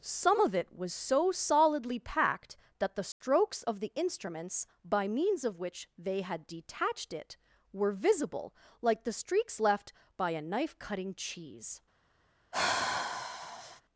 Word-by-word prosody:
Some 385 +3 +4
of 415 - +5
it 175 - -1
was 180 -1 -5
so 295 +8 +3
solidly 300 -8 +4
packed 310 +8 +1 0.2
that 195 -2 -1
the 200 - -2
strokes 300 - +2
of 225 -3 -3
the 215 - -4
instruments 190 - -3 0.2
by 200 +2 +1
means 335 - +1
of 215 -8 -2
which 180 -1 -7
they 190 +2 -2
had 170 -5 -6
detached 170 - -4
it - - -10 0.4
were 200 +1 +2
visible 360 - +1 0.3
like 225 -2 +3
the 235 - -3
streaks 425 - 0
left 205 -2 +3 0.3
by 180 -3 0
a 160 -1 -3
knife 215 - -3
cutting 190 -2 -6
cheese. 145 -10 -8
210 Hz, 140 wpm, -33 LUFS, 185-305 Hz, 0.4 s, of